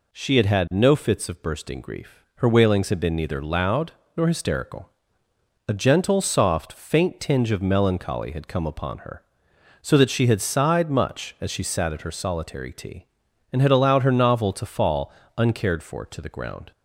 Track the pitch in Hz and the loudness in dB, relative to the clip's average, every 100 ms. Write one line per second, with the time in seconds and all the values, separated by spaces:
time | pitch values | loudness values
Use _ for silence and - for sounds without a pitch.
0 | _ - - 135 101 101 87 95 127 147 | _ -12 2 2 4 2 2 4 4 4
1 | - 98 - 87 82 76 - 65 55 50 | 0 -2 -4 -8 -6 -6 -8 -12 -10 -12
2 | - _ _ _ 120 117 113 101 95 92 | -14 _ _ _ 4 6 6 4 0 0
3 | 82 80 78 69 76 85 92 123 165 _ | 0 -2 -2 -6 -4 -2 0 -2 -6 _
4 | _ - 165 160 - 67 - - - _ | _ -2 0 0 -2 -2 -4 -14 -18 _
5 | _ _ _ _ _ _ - 101 127 156 | _ _ _ _ _ _ -6 0 4 2
6 | 185 196 - - 101 80 - - - 151 | 2 0 0 2 2 2 -4 -20 0 2
7 | 175 - - 135 113 101 95 98 98 90 | 2 -2 -2 0 2 0 2 2 2 0
8 | - 62 57 76 73 92 80 - 69 55 | -4 -8 -6 -10 -8 -6 -6 -6 -10 -10
9 | - - _ _ _ _ _ _ - 147 | -14 -18 _ _ _ _ _ _ 2 4
10 | 131 - 123 104 - 139 147 170 160 135 | 4 2 2 2 0 0 0 0 0 0
11 | 95 - - _ 87 - - - 82 76 | -2 -6 -16 _ -8 -6 -6 -4 -4 -4
12 | 85 - 95 85 80 69 64 - - - | -10 -8 -6 -6 -8 -10 -12 -12 -16 -16
13 | _ _ _ _ _ 131 139 131 135 135 | _ _ _ _ _ 0 4 4 4 4
14 | 131 127 123 120 104 - - - 95 73 | 4 4 2 2 0 -4 -8 -2 0 0
15 | 71 - _ - 117 110 104 82 - 58 | -6 -12 _ -2 0 0 -2 -2 -6 -14
16 | - - - - 60 50 - _ | -12 -12 -12 -10 -10 -10 -16 _